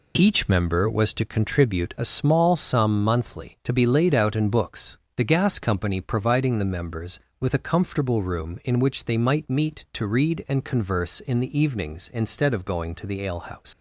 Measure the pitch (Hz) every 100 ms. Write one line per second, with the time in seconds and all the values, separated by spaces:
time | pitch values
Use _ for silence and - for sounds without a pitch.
0 | _ - 202 - - 90 87 85 107 107
1 | 107 - 113 - 104 - 127 92 87 -
2 | - - 147 165 170 175 - 123 107 104
3 | 104 120 - 82 - - - 127 120 135
4 | 175 135 107 110 104 113 92 - - -
5 | _ - 113 160 202 - - 101 104 95
6 | - 113 107 127 131 113 98 90 87 82
7 | 87 - _ _ 131 - - 170 180 -
8 | 131 113 92 87 80 87 - 120 135 -
9 | - 113 120 151 - 131 156 151 - -
10 | 104 117 156 165 - 135 - 127 95 92
11 | 87 - - 120 131 143 151 113 78 82
12 | - 117 110 - 143 110 90 87 82 85
13 | 101 98 98 87 - - - -